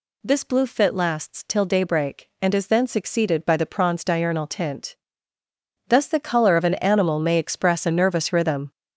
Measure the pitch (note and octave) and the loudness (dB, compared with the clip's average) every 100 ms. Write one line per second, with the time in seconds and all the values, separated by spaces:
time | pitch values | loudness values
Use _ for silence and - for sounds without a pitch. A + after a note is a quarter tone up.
0 | _ _ G3+ C#4+ - B3+ C4 - G3+ - | _ _ -2 -2 0 -2 -2 0 0 2
1 | F3 D#3 - - - G#3 F#3+ F#3 F#3 D#3+ | -2 -4 -8 -16 -4 -2 0 0 2 0
2 | C#3+ - _ _ F#3+ G3 - A3+ B3+ G#3+ | -2 -8 _ _ -2 -2 2 0 2 -4
3 | - - G#3 D#3+ - D#3+ D#3+ - F3 E3+ | -4 -2 0 0 0 0 0 -2 -2 -2
4 | - E3 E3+ E3 D3+ - D#3+ C#3 - - | -2 0 0 -2 -4 -4 -6 -6 -12 -20
5 | _ _ _ _ _ _ _ _ _ B3 | _ _ _ _ _ _ _ _ _ 0
6 | - D4+ - A#3+ A3 E3+ F3 F3 G3 G#3 | 2 -4 0 2 4 4 2 0 2 2
7 | F3 D#3 D#3 E3+ D#3+ - F3+ E3+ F3 E3+ | 2 0 0 0 -2 -2 0 0 0 2
8 | F#3 F3 - E3+ E3 C#3+ C#3+ _ _ | 0 0 0 0 0 -2 -6 _ _